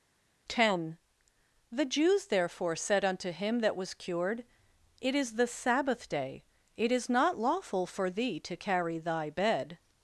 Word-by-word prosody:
Ten 180 -9 +3 0.8
The 300 +5 +1
Jews 330 +9 +3
therefore 175 -3 0
said 200 +3 +2
unto 185 -2 -1
him 210 +7 -1
that 215 -3 +2
was 185 0 -6
cured, 185 +7 -3 0.6
It 260 +1 +1
is 280 -5 0
the 245 +2 +3
sabbath 245 +1 0
day, 140 -4 -5 0.3
it 230 +3 +1
is 250 0 +1
not 270 +9 +4
lawful 235 - 0
for 185 0 -2
thee 225 -3 -2
to 175 - -8
carry 175 -3 -1
thy 160 -2 -3
bed. 180 -1 0
205 Hz, 150 wpm, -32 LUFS, 175-245 Hz, 0.8 s, not